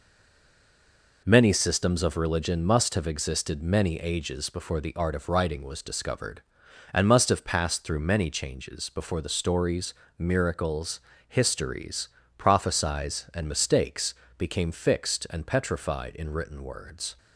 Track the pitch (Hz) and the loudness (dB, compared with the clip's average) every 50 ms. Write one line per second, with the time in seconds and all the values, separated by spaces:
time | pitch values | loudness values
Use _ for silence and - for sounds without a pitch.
0 | _ _ _ _ _ _ _ _ _ _ _ _ _ _ _ _ _ _ _ _ | _ _ _ _ _ _ _ _ _ _ _ _ _ _ _ _ _ _ _ _
1 | _ _ _ _ _ 95 107 123 120 107 92 - - 90 82 - - 98 90 80 | _ _ _ _ _ 8 8 8 10 8 6 4 2 0 0 2 2 2 2 2
2 | 90 82 - 85 82 80 80 82 78 - 87 82 82 92 113 123 - - - 98 | 2 0 2 2 0 2 2 0 0 0 0 0 2 4 4 4 4 2 -2 -2
3 | 76 82 78 73 - 82 78 - - - 80 71 78 85 95 107 101 87 80 - | -2 -2 -4 -4 -4 -2 -2 -2 -2 -4 -6 -4 0 2 2 4 4 2 0 -2
4 | - 85 85 85 73 - 67 67 - - - 76 - - 87 78 69 80 - 85 | -4 -4 -4 -2 -4 -6 -8 -6 -8 -8 -8 -10 -4 -2 -4 -2 -2 -4 -4 -2
5 | 85 80 76 78 - - 87 90 92 82 76 69 64 67 71 - - - - - | -2 -2 -2 -4 -4 0 0 2 2 0 -2 -6 -8 -10 -12 -12 -10 -8 -8 -6
6 | - - 60 - - 53 - - _ _ _ _ _ - - - - - - 92 | -4 -6 -6 -6 -8 -12 -12 -14 _ _ _ _ _ -20 -20 -20 -16 -2 2 2
7 | 98 104 120 127 - - 98 - _ - - 87 87 85 - - - - 82 73 | 6 8 8 6 6 4 2 0 _ -2 0 0 0 0 -2 -4 -4 -4 -4 -2
8 | 76 85 101 110 90 78 - - - 69 64 69 - - - - - - _ - | 0 0 2 2 0 -2 -4 -6 -8 -8 -10 -14 -14 -16 -12 -12 -12 -8 _ -10
9 | - - 92 80 76 - - - - 92 90 87 87 87 87 90 90 - - _ | -6 -4 -6 -6 -4 -4 -6 -2 0 0 0 2 2 0 -2 -2 -4 -8 -12 _
10 | - _ _ - 85 87 90 92 87 87 85 - 87 80 76 76 82 - - - | -20 _ _ -4 -2 2 2 4 2 2 0 -2 -2 -2 -2 -4 -4 -6 -8 -10
11 | _ - - - _ _ - 131 123 - - - - 64 64 - 87 85 - - | _ -20 -20 -20 _ _ 0 2 2 2 0 -2 -4 -6 -6 -8 -10 -8 -8 -8
12 | - - _ _ _ _ _ - - 101 98 98 - 92 - - - 80 73 71 | -8 -10 _ _ _ _ _ 2 6 6 6 6 4 0 -2 0 0 0 -2 -2
13 | 69 76 - - - - - 85 80 76 73 - - - 151 123 82 - _ - | -4 -4 -6 -8 -10 -8 -8 -6 -6 -4 -2 -2 0 2 4 2 2 0 _ -6
14 | - - - - - - - - 95 - - 101 87 85 82 - - 143 120 - | -6 -6 -6 -10 -20 -20 -6 -6 -6 -2 0 -2 -2 -2 -2 -2 0 0 0 2
15 | - - - - - - - 80 76 - - 131 - - 82 76 - - 73 67 | 0 -6 -6 -6 -6 -8 -8 -8 -4 -2 -2 -2 0 -2 -6 -4 -2 -4 -4 -4
16 | 64 - - - 82 78 76 80 - - 73 69 67 65 64 - - - 80 - | -6 -10 -8 -8 -8 -4 -4 -6 -6 -6 -10 -12 -10 -10 -10 -12 -14 -16 -12 -10
17 | - - - _ _ _ _ | -10 -10 -10 _ _ _ _